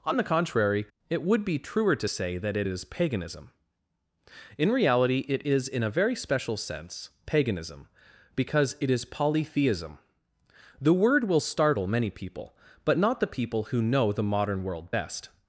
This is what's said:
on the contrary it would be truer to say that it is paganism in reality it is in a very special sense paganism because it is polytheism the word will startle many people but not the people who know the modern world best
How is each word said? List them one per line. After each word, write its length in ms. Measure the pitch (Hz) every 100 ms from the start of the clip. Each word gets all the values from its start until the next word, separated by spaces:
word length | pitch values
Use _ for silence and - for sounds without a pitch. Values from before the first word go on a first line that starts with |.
on 140 | - 135
the 60 |
contrary 640 | - 165 170 117 104 104 104 _ _
it 120 | 123
would 240 | 160 226
be 140 | 208 147
truer 360 | - 220 214
to 140 | 147 104
say 300 | - 92 90
that 180 | 104
it 120 | 101
is 200 | 98 90
paganism 640 | - - 170 110 82 73 73 _ _ _ _ _ _ _ _ - - -
in 140 | 165
reality 540 | 262 165 123 127 131 135
it 160 | 135 143
is 220 | 139 127
in 140 | 123
a 80 | 113
very 240 | 120 220
special 420 | 254 - 131 - 107
sense 540 | - 76 85 - - _
paganism 640 | - 156 120 92 80 71 - _ - - _
because 420 | - 127 151 135 -
it 100 | 139
is 140 | 127
polytheism 920 | - - 147 156 151 143 139 90 80 73 _ _ _ _ _ - - -
the 120 | 139
word 320 | 180 220 285
will 160 | 220 165
startle 460 | - - 151 120 92
many 240 | 117 110
people 460 | - 92 - - _ - -
but 140 | - 143
not 220 | 202 254
the 60 | -
people 380 | - 117 113
who 160 | 104 120
know 320 | 113 135 110
the 100 | 101
modern 400 | 104 104 101 95
world 300 | 92 85 85
best 380 | 113 80 - - _